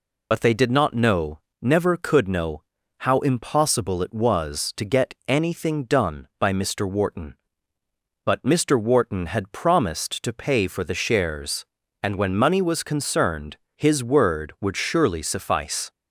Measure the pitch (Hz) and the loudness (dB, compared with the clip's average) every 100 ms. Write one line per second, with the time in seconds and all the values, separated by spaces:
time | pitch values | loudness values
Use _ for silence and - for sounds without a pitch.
0 | _ _ _ 110 123 110 123 131 147 120 | _ _ _ 2 2 4 2 4 2 2
1 | 117 92 78 78 _ _ 120 165 175 175 | 2 2 0 -8 _ _ 2 2 2 -2
2 | - 147 95 90 82 76 _ _ _ _ | 2 2 2 -2 -2 -6 _ _ _ _
3 | 131 131 143 123 - 147 151 - 95 90 | 0 2 2 -2 0 2 2 0 -2 -4
4 | 90 110 117 92 76 73 - - 104 127 | -4 0 2 2 -2 -6 -8 -6 0 0
5 | 127 - - 139 165 165 160 151 120 139 | 0 -6 -2 0 0 -4 -4 -4 0 2
6 | 92 73 64 _ 104 95 95 - 101 98 | 0 -4 -16 _ 0 0 -2 -4 -2 0
7 | 101 - 76 - _ _ _ _ _ _ | -2 -2 -14 -16 _ _ _ _ _ _
8 | _ _ - 101 123 170 - 135 107 123 | _ _ -2 0 2 0 2 0 4 2
9 | 117 98 85 - - - 170 175 98 80 | 2 -4 -4 -4 -6 -4 2 2 2 -4
10 | - - - - - 127 92 - 87 90 | -8 -6 -8 -6 0 0 0 -2 -4 -4
11 | - 113 85 73 71 - - _ _ _ | 0 0 0 -4 -8 -10 -10 _ _ _
12 | 101 98 98 95 139 190 175 165 - 147 | -4 -2 0 2 2 2 0 -2 -4 -4
13 | - 170 110 80 76 - _ _ 147 151 | -2 0 0 -2 -10 -16 _ _ 0 2
14 | 120 143 101 78 78 - 98 - - 170 | 2 4 4 0 -6 -4 -4 -4 -2 2
15 | 135 85 - 98 - 87 - - - _ | 2 0 -6 -6 -2 -2 -2 -8 -8 _
16 | _ | _